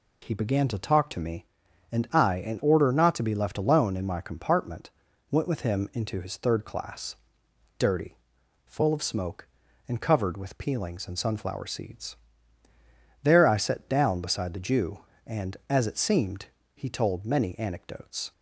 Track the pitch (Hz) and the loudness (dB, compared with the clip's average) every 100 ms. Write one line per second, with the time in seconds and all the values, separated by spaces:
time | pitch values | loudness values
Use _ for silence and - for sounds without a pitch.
0 | _ _ - 107 107 135 135 95 - 151 | _ _ -6 -4 0 2 2 -2 2 2
1 | 147 - 82 85 _ _ _ _ _ 117 | 2 -4 -4 -6 _ _ _ _ _ -2
2 | 117 165 110 90 107 110 147 156 139 139 | 2 4 4 2 -4 -2 4 6 6 6
3 | 170 165 113 104 101 - 101 160 110 92 | 4 2 -2 0 -2 0 4 4 4 0
4 | 95 87 - 80 - 175 - 82 - _ | -2 -4 -4 -8 0 0 0 -12 -12 _
5 | _ _ _ 147 180 156 127 101 98 120 | _ _ _ -2 0 -2 0 0 -2 -4
6 | 107 95 90 - 123 113 - - - - | -4 -6 -8 -4 0 0 0 -8 -8 -12
7 | - - _ _ _ _ _ _ 113 90 | -14 -14 _ _ _ _ _ _ 0 0
8 | - - _ _ _ _ _ - 156 151 | -6 -16 _ _ _ _ _ 0 0 0
9 | - 104 90 - - _ _ _ - 120 | -2 -4 -4 -8 -20 _ _ _ -8 -4
10 | - 151 98 87 98 - - 131 87 87 | 2 2 2 -4 -10 -8 -4 -4 -4 -6
11 | - 92 113 107 98 - 95 - 98 - | -8 -4 -2 -2 -4 -6 -8 -10 -10 -12
12 | - - _ _ _ _ _ _ _ _ | -14 -16 _ _ _ _ _ _ _ _
13 | _ _ 143 170 147 107 - - _ 135 | _ _ 6 8 8 4 0 -4 _ 0
14 | 135 90 87 - 90 95 95 127 87 98 | 2 0 -4 -4 -4 -6 0 0 0 -6
15 | _ _ - 110 95 - - 139 110 - | _ _ -8 -6 -6 -8 -2 0 0 -2
16 | - 202 98 92 - _ _ _ 127 - | 2 2 2 -6 -12 _ _ _ -8 0
17 | 110 90 107 143 98 - 107 87 - - | 0 0 0 0 0 -2 -6 -6 -10 -16
18 | - - - _ | -12 -12 -12 _